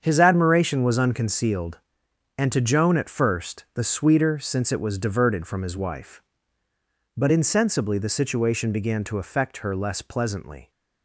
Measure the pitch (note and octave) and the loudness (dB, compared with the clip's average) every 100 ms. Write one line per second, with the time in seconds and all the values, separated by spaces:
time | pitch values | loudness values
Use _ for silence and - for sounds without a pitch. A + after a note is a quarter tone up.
0 | D#3+ D3+ F3 F3 E3 E3 E3+ C#3 B2 A#2+ | 2 6 6 6 4 4 2 0 0 2
1 | B2+ A#2+ A2 - A#2 F#2+ E2+ E2 _ _ | 0 0 -4 -2 -2 -2 -4 -10 _ _
2 | _ _ _ - C3+ C3+ A#2 D3 E3+ E3+ | _ _ _ -4 -2 0 2 2 4 2
3 | - - B2+ F2+ - - _ - A#2 - | -2 0 0 0 -6 -16 _ -6 -4 0
4 | D3+ D#3 D#3 D3+ - C3 A#2+ A2 G#2+ G2 | 4 4 4 -2 -4 -2 -2 -2 -2 -2
5 | G#2+ G#2 B2 G2 - F#2+ F#2 F#2 F#2+ C#2 | -2 2 2 0 -4 -6 -6 -4 -6 -6
6 | - - _ _ _ _ _ _ _ _ | -14 -20 _ _ _ _ _ _ _ _
7 | _ - C#3 E3 D#3 G#3 A3+ - G#2 G2+ | _ -4 2 2 2 0 0 0 -2 -2
8 | G#2 - C#3 A#2+ A#2 A#2 A#2 G#2+ G#2+ A2 | -2 -2 -2 0 0 0 -2 -2 -2 -4
9 | G2+ G#2 F#2 C#3 C3 - G#2 F#2+ G2+ G2 | -4 -6 -4 -4 -4 -6 -6 -4 -4 -6
10 | - B2 A#2 G2 - C#2+ - _ _ _ | -8 -4 -4 -4 -10 -18 -20 _ _ _